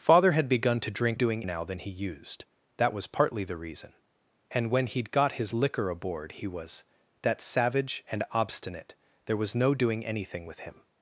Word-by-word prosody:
Father 180 +3 +9
had 155 -4 +2
begun 120 -2 +3
to 110 - -2
drink 115 +2 0
doing 115 -3 0
now 90 -4 -4
than 95 +2 -7
he 100 - -8
used; 95 -5 -6 0.3
that - - +3
was - - -2
partly 100 - +1
the 90 -2 -6
reason. 80 -1 -6 0.6
And 120 -2 0
when 130 +2 +3
he'd 120 -2 -3
got 140 -1 +3
his 110 - -1
liquor 115 -4 +1
aboard 85 -2 -6
he 105 - -7
was 85 -3 -3 0.4
that - - +1
savage 130 +2 +2
and 110 -1 -1
obstinate 115 -1 -2 0.3
there 110 - 0
was 105 +1 +1
no 130 +3 +5
doing 115 -4 +1
anything 100 -6 -5
with 80 -1 -14
him. - - -14
115 Hz, 190 wpm, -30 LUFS, 95-125 Hz, 0.6 s, Father